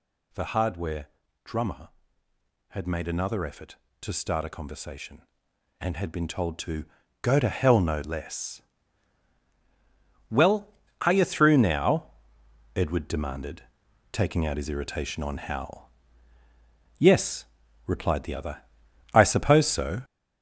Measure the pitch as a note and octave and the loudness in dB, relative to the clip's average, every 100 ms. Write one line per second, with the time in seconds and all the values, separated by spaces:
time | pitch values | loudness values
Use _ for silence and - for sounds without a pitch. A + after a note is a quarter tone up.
0 | _ _ _ - E2+ A2+ A2+ E2+ E2+ D2+ | _ _ _ -10 -4 0 0 -2 -6 -6
1 | C#2+ _ _ _ - A2 A#2 - D#2+ _ | -10 _ _ _ -8 -4 -4 -6 -16 _
2 | _ _ _ _ _ _ _ G2+ F2 E2+ | _ _ _ _ _ _ _ -8 -4 -4
3 | E2 E2+ F#2+ G#2+ D#2 - D#2 - _ _ | -2 -2 -2 -4 -6 -10 -20 -20 _ _
4 | - F2+ - E2 D#2 - D2 D2+ - C#2+ | -8 -8 -4 -4 -4 -10 -12 -12 -14 -14
5 | - D2 _ _ _ _ _ _ F2+ E2 | -16 -18 _ _ _ _ _ _ -6 -4
6 | F#2+ F2 E2+ - E2+ D#2 - D#2 D2+ _ | -6 -4 -4 -2 -4 -4 -6 -8 -8 _
7 | _ _ A#2+ C#3 G#2+ - C3 A#2 E2+ D2+ | _ _ 0 0 0 2 4 6 4 0
8 | D2 D#2+ - - - - _ _ _ _ | -4 -8 -8 -12 -12 -14 _ _ _ _
9 | _ _ _ _ _ _ _ _ _ _ | _ _ _ _ _ _ _ _ _ _
10 | _ _ _ A2+ F3 G#3 - _ _ _ | _ _ _ 2 4 2 -4 _ _ _
11 | - G3 F3 - D3+ D3 G2+ D2 D#2+ D#3+ | 2 2 2 4 6 8 4 2 0 0
12 | - - _ _ _ _ _ - D#2+ E2+ | -4 -20 _ _ _ _ _ -4 0 -2
13 | D#2 D#2 C#2+ C2+ C#2+ - - _ _ _ | -2 -4 -4 -6 -10 -12 -20 _ _ _
14 | _ - F2+ F2 D#2 C#2+ C#2+ C#2+ C#2+ - | _ -4 -2 0 -2 -2 -4 -6 -6 -6
15 | C#2+ - D2 D2 - C#2 C2+ - - _ | -6 -6 -6 -8 -8 -8 -8 -16 -20 _
16 | _ _ _ _ _ _ _ _ _ _ | _ _ _ _ _ _ _ _ _ _
17 | E3+ F3+ - - - _ _ _ - F#2 | 6 6 2 -10 -14 _ _ _ -4 -2
18 | - D2 - C2+ D2+ C#2+ _ _ _ _ | 0 -2 -2 -8 -8 -12 _ _ _ _
19 | - A2+ G2 G2+ - D3+ D3+ - C2+ G#2 | 4 6 6 4 6 4 4 -4 -4 -6
20 | C3 _ _ _ | -10 _ _ _